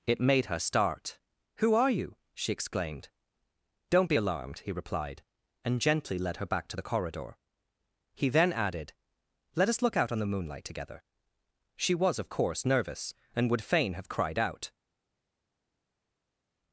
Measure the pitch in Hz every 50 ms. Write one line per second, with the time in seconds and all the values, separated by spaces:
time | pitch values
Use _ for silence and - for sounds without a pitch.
0 | _ - 120 - 123 131 139 135 117 - 87 82 - - - 117 104 90 76 -
1 | _ - - _ _ _ _ _ _ _ _ - 220 226 214 220 254 269 240 151
2 | 90 - - _ _ _ _ - - - 101 - - - - 101 87 78 76 -
3 | - - _ _ _ _ _ _ _ _ _ _ _ _ _ _ _ _ 175 180
4 | 190 - 160 117 104 98 85 73 64 67 - - - 104 90 85 - - - 82
5 | 76 71 69 - _ _ _ _ _ _ _ _ _ 123 123 120 - 151 151 156
6 | - - 98 90 90 90 82 - 101 - 98 87 - - - 90 - - 120 110
7 | 92 82 78 82 64 57 - _ _ _ _ _ _ _ _ _ _ _ _ _
8 | _ _ _ - 151 131 120 156 175 185 160 113 107 98 85 82 76 - _ _
9 | _ _ _ _ _ _ _ _ _ _ _ 160 185 214 233 - 247 233 - 180
10 | 127 - 120 110 107 101 101 98 87 76 71 67 - - 78 73 69 - - 71
11 | _ _ _ _ _ _ _ _ _ _ _ _ _ _ _ - - - 180 160
12 | 185 185 143 - 95 _ - - 123 90 80 - - 123 135 127 104 - 71 -
13 | - - - _ _ _ - 117 123 117 117 113 - - - 165 131 98 87 90
14 | - - - - 95 80 82 110 113 92 - - - - _ _ _ _ _ _
15 | _ _ _ _ _ _ _ _ _ _ _ _ _ _ _ _ _ _ _ _
16 | _ _ _ _ _ _ _ _ _ _ _ _ _ _